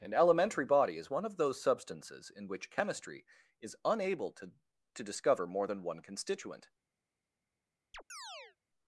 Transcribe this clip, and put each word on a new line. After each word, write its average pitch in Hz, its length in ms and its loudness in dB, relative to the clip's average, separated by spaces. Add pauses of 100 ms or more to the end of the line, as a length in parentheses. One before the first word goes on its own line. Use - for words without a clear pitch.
An 98 120 -6
elementary 170 500 6
body 120 320 4
is 80 140 -10
one 165 140 -2
of 208 120 -8
those 143 240 0
substances - 680 -2
in 101 160 -12
which 92 240 -8
chemistry - 560 -6 (320)
is - 260 -14
unable 185 460 -2
to 92 220 -18 (400)
to - 100 -10
discover 104 420 2
more 95 220 -2
than 98 180 -4
one 82 160 -4
constituent. 98 720 -10 (2250)